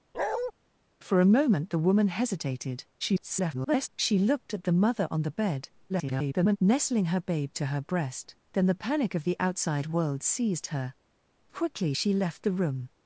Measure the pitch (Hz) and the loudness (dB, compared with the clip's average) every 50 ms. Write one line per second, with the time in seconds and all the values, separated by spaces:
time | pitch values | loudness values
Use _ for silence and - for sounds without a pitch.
0 | _ _ _ 330 349 427 440 480 494 494 _ _ _ _ _ _ _ _ _ _ | _ _ _ -4 -4 -4 -2 -4 -6 -8 _ _ _ _ _ _ _ _ _ _
1 | - - 202 180 180 190 214 262 302 285 196 147 156 - - 160 156 185 196 214 | -4 2 4 4 6 6 6 6 4 4 2 0 0 -2 -2 0 2 4 4 4
2 | 208 196 175 190 247 233 190 165 - 139 131 - - 135 127 127 - _ _ _ | 2 2 0 -2 -2 -2 -4 -4 -4 -4 -6 -4 -6 -6 -6 -8 -10 _ _ _
3 | - - 202 180 - - - - 190 165 139 127 131 - 302 262 - - _ - | -2 0 0 -2 -2 -4 -4 -2 -2 -2 -2 -4 -2 0 0 0 0 -4 _ -6
4 | - - 214 185 196 214 294 269 _ - - 180 - 180 170 175 202 233 240 - | -2 2 2 2 4 2 2 0 _ -8 -8 -4 0 2 2 4 4 2 2 0
5 | 180 - 165 156 151 156 - - 220 196 147 135 - - _ - - _ 185 180 | -2 -2 -2 -2 -2 -2 -2 -2 -2 -2 -2 -4 -6 -10 _ -20 -10 _ -4 -4
6 | 147 131 127 135 147 139 135 185 175 208 202 - 185 190 240 285 - - 254 220 | -2 -2 -2 -2 -2 0 0 2 2 2 2 4 4 4 4 2 0 0 0 0
7 | 185 165 185 185 - - 170 156 143 143 _ - 156 135 143 143 143 - 180 180 | 2 2 0 -2 -2 -2 -2 -2 -2 -4 _ -4 -4 -2 -2 -4 -2 -2 -2 -2
8 | 151 131 - - - - - _ _ _ - 196 185 185 185 - - 220 294 311 | -2 -2 -6 -10 -14 -16 -20 _ _ _ 0 2 2 2 2 0 -2 -2 0 0
9 | 269 185 - 165 147 175 175 - 185 185 180 - - 170 151 143 143 160 160 170 | 0 0 -2 -2 -2 -2 -2 0 0 -2 -2 -2 -2 0 0 0 -2 -2 0 0
10 | 165 147 139 139 - - - - 240 214 180 151 - - 156 139 131 127 - _ | 0 0 -2 -2 -4 -4 -2 -2 0 -2 -2 -2 -4 -6 -4 -4 -4 -6 -8 _
11 | _ _ _ _ _ _ _ _ _ _ - - 330 330 _ - 190 151 135 - | _ _ _ _ _ _ _ _ _ _ -6 -4 -4 -4 _ -2 -2 -2 -2 0
12 | - 208 196 196 196 170 - - - 214 180 185 185 147 135 131 123 - _ _ | 0 0 2 2 0 -2 -4 -2 -2 -2 0 0 0 0 -2 -4 -6 -10 _ _
13 | _ | _